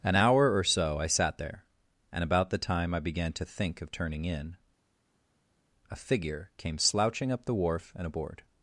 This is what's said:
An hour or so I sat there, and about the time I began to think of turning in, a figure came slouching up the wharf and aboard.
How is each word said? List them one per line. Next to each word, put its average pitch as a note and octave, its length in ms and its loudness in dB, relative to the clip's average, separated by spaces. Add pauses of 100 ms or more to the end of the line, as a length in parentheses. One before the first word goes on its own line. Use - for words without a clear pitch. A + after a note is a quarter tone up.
An F#2+ 120 2
hour A#2+ 420 6
or F#2+ 60 2
so D#2 340 2
I D2+ 80 0
sat E2 320 0
there, - 260 -8 (480)
and F2 120 -2
about F2+ 260 2
the G2+ 80 -2
time F2 380 0
I E2+ 40 0
began E2 340 -2
to - 120 -6
think F2 380 -6
of D2+ 80 -12
turning D#2+ 340 -4
in, E2 320 -6 (1300)
a G2+ 60 -10
figure D#2 600 -4
came D#2+ 200 -4
slouching A#2 540 0
up B2 140 -4
the B2 100 0
wharf E2+ 400 0
and F2+ 100 -8
aboard. D#2 380 -6 (200)